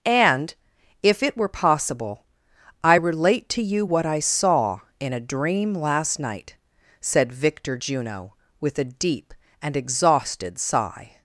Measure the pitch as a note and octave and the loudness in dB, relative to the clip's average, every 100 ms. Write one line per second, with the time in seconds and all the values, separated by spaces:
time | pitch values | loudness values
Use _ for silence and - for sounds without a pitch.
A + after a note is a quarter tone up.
0 | A3+ B3 G3+ C3 D#3 - _ _ _ _ | 2 4 4 2 -4 -12 _ _ _ _
1 | G3+ G#3 C#4 A#3 G3+ - E3+ D3+ - B2+ | 2 2 -2 -2 -4 0 2 2 0 -6
2 | G#2+ G#2 _ _ _ _ - _ E3 E3+ | -8 -10 _ _ _ _ -20 _ 4 6
3 | E3+ D#3+ E3+ A#3 _ - G#3 G#3 G3+ E3 | 4 2 2 2 _ -6 -2 -2 0 0
4 | D#3+ D#3 - - F#3+ D#3+ G#2+ F#2+ _ _ | 0 -2 -2 0 4 4 2 -4 _ _
5 | C3+ B2 A#2+ C3+ D3+ G3 G#3+ F#3+ D3+ D3 | -6 -6 -6 -4 -2 -2 -2 -2 0 0
6 | D#3 - C3 G2+ - - _ _ _ _ | -2 -4 -6 -6 -12 -20 _ _ _ _
7 | - D3+ B2+ B2 D3+ - - B2 - C3+ | 0 2 2 0 -2 -2 -8 -8 -4 -6
8 | A#2 G2 F#2 _ _ _ D3 C#3+ B2+ - | -6 -10 -12 _ _ _ -4 -4 -6 -4
9 | F3+ B2+ _ - _ _ D3 C#3 B2 B2+ | -2 -2 _ -20 _ _ -6 -6 -4 2
10 | F3 C#3+ - - F2+ F2 - C3+ G2 - | 4 4 0 -8 -10 -8 -2 -2 -2 -10
11 | - _ | -20 _